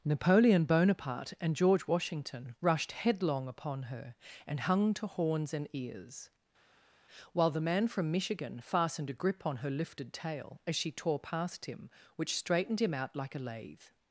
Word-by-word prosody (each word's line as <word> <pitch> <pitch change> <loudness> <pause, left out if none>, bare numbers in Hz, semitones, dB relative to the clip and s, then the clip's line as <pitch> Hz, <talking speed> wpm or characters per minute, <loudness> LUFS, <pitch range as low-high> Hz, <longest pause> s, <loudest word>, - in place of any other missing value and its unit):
Napoleon 180 - +7
Bonaparte 165 -5 +3
and 165 -3 0
George 185 +3 +5
Washington 140 -8 -3
rushed 165 -4 +2
headlong 175 - 0
upon 135 +1 -7
her 120 -1 -11 0.3
and 145 -2 -4
hung 200 +7 +3
to 215 - -5
horns 160 -6 -1
and 145 -1 -4
ears; 125 -9 -9 1.0
while 165 -1 +4
the 160 +1 -3
man 175 +8 +2
from 180 -8 -2
Michigan 190 - -3
fastened 165 +1 0
a 140 - -5
grip 190 +7 -2
on 145 -5 -2
her 140 +4 -5
lifted 140 -2 -6
tail, 155 -5 -8
as 165 -2 -1
she 165 - 0
tore 155 0 -1
past 170 +4 -5
him, - - -11 0.3
which 160 - -1
straightened 185 +6 0
him 225 - +2
out 135 +1 -5
like 135 +1 -6
a - - -5
lathe. 115 - -10
160 Hz, 165 wpm, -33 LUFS, 140-180 Hz, 1.0 s, Napoleon